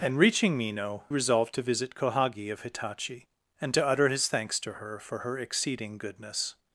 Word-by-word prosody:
And 130 0 +1
reaching 205 - +6
Mino, 105 -3 -4
resolved 125 -5 +2
to 130 - -2
visit 125 +1 -1
Kohagi 125 -5 0
of 105 - -8
Hitachi, 120 +1 -7 0.3
and 145 -4 -4
to - - +6
utter 140 +1 +5
his 135 0 +3
thanks 110 -2 0
to 110 - -8
her 105 0 -10
for - - -8
her 125 +2 -5
exceeding 115 -3 -2
goodness. 100 -2 -5
125 Hz, 180 wpm, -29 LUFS, 105-135 Hz, 0.3 s, reaching